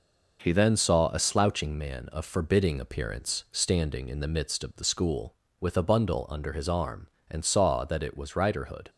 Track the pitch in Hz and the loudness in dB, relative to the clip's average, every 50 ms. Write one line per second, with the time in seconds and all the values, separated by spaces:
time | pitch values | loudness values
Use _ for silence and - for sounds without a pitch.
0 | _ _ _ _ _ _ _ _ - 87 85 98 107 110 110 - - - 87 82 | _ _ _ _ _ _ _ _ 0 2 4 6 6 6 4 4 4 4 6 6
1 | 82 - - - - - - 107 101 104 - - - 76 73 73 73 69 65 62 | 4 4 2 0 -2 2 4 4 4 4 2 0 -4 -4 -4 -4 -6 -6 -8 -8
2 | 62 - - 78 - - - 92 80 78 95 101 98 85 73 67 - - - 76 | -10 -8 -8 -8 -8 -4 -4 -4 0 4 4 4 4 4 0 -2 -6 -6 -6 -6
3 | 64 55 50 - - - - - - _ - - - - 95 87 80 73 - 62 | -4 -4 -6 -8 -6 -6 -6 -6 -8 _ -4 -4 0 2 2 2 2 0 -2 -6
4 | 65 58 67 73 76 78 80 80 73 - - - - - - - - - - - | -6 -6 -6 -4 -2 -2 -2 -2 -2 -4 -6 -6 -6 -10 -10 -4 -4 -4 0 0
5 | 92 85 76 67 - - _ _ _ _ _ _ - 87 - 95 85 82 107 117 | 0 0 0 -2 -6 -10 _ _ _ _ _ _ -4 0 0 0 4 4 4 4
6 | 113 90 80 - - - 73 73 73 73 69 78 71 85 87 87 80 62 55 - | 4 2 0 -2 -4 -6 -8 -6 -6 -6 -6 -4 -2 -2 0 0 -2 -4 -6 -12
7 | 80 _ _ _ _ _ - 82 82 - - 104 95 85 67 60 65 - 80 78 | -16 _ _ _ _ _ -10 -6 -4 0 4 4 4 4 4 0 -2 -4 -4 -4
8 | 76 65 - - 71 67 - 87 92 104 107 71 65 - - - - - _ | -4 -6 -8 -10 -12 -6 -2 0 0 0 0 -2 -8 -8 -10 -14 -14 -18 _